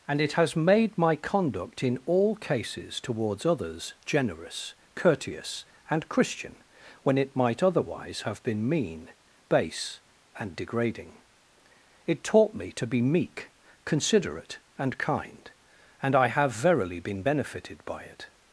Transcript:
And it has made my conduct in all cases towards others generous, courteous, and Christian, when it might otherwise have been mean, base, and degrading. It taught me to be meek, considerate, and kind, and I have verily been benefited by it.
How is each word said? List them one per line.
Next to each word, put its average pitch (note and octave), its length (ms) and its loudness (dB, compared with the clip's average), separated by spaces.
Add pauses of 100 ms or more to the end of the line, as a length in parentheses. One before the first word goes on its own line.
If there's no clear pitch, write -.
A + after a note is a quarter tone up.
And D3 120 0
it D3+ 140 0
has E3 220 2
made G3 420 4
my E3 180 4
conduct C3+ 680 -2
in B2 220 0
all G3 300 2
cases - 640 -4
towards A2 460 -2
others F#2 480 -2 (120)
generous, G2+ 680 -4 (220)
courteous, - 720 0 (240)
and D#3 200 -2
Christian, - 540 -2 (400)
when C3+ 140 4
it C3+ 180 0
might A#2+ 260 2
otherwise E3 600 0
have A2 220 -6
been A2 240 -2
mean, F2 440 -2 (380)
base, - 520 0 (380)
and G2 160 -6
degrading. G#2 680 -4 (840)
It - 180 -2
taught - 320 4
me F#2 180 -8
to - 140 -4
be A#2+ 140 2
meek, C#3+ 500 0 (340)
considerate, C3+ 760 0 (180)
and C3+ 200 -2
kind, - 540 -4 (500)
and C3+ 140 2
I C3 120 8
have C#3+ 240 2
verily G#2+ 480 2
been G2 240 -6
benefited A2+ 640 -4
by D#2+ 180 -10
it. - 260 -18 (240)